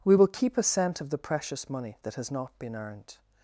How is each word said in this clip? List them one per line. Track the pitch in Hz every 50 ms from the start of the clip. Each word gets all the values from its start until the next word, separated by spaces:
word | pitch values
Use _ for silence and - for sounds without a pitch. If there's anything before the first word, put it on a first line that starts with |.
| _
We | 196 196
will | 196 196
keep | 190 - - 254 240 -
a | - 202
cent | - - 196 180 180 175 -
of | 151 139
the | 147
precious | 139 - - 160 143 - - 139 131 -
money | - 139 131 123 110 104 _ -
that | 107 -
has | - 117 -
not | 139 131 131 127 _
been | _ 131 117 113
earned." | 110 107 107 104 104 95 - - _ _ _ _ _